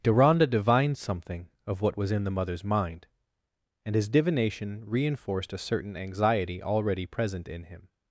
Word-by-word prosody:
Deronda 140 +8 +7
divined 125 +4 +3
something 90 -4 -7 0.2
of 100 -1 -4
what 105 -1 +1
was 100 0 -2
in 105 -1 0
the 95 - -2
mother's 95 -2 -4
mind, 100 -5 -2 0.8
and 105 - -5
his 105 -1 +1
divination 115 - +1
reinforced 115 -6 -2
a 95 - -7
certain 105 -1 -4
anxiety 95 -1 0
already 100 -3 -1
present 95 -2 -4
in 85 +1 -11
him. 95 +2 -20
100 Hz, 155 wpm, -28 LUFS, 95-115 Hz, 0.8 s, Deronda